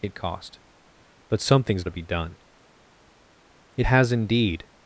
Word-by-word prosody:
It 105 -3 -8
cost," - - -9 0.7
"But - - -1
something's 120 -9 +3
to 95 - -6
be 85 0 -11
done." 85 0 -6 1.4
"It 125 - 0
has, 130 -1 +5
indeed! 115 -6 0
110 Hz, 125 wpm, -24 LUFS, 90-125 Hz, 1.4 s, has